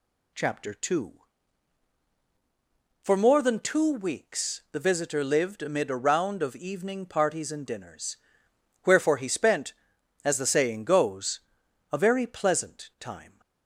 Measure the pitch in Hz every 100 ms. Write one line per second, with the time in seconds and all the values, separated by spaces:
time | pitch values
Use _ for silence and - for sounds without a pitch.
0 | _ _ _ - 143 - 104 104 - 175
1 | 90 _ _ _ _ _ _ _ _ _
2 | _ _ _ _ _ _ _ _ _ _
3 | - 196 220 294 247 220 - 302 311 262
4 | 190 123 _ - - - _ 147 165 170
5 | 170 151 139 151 185 202 147 147 147 127
6 | 139 156 190 202 143 - 180 190 190 196
7 | 185 160 151 160 143 151 127 107 87 78
8 | - - _ _ _ _ _ _ - 185
9 | - 131 131 - 220 180 127 _ _ _
10 | _ _ 143 131 135 156 127 110 110 185
11 | 117 95 - - _ _ _ _ _ 139
12 | 202 254 233 - 196 165 92 - - _
13 | 127 92 76 _ _ _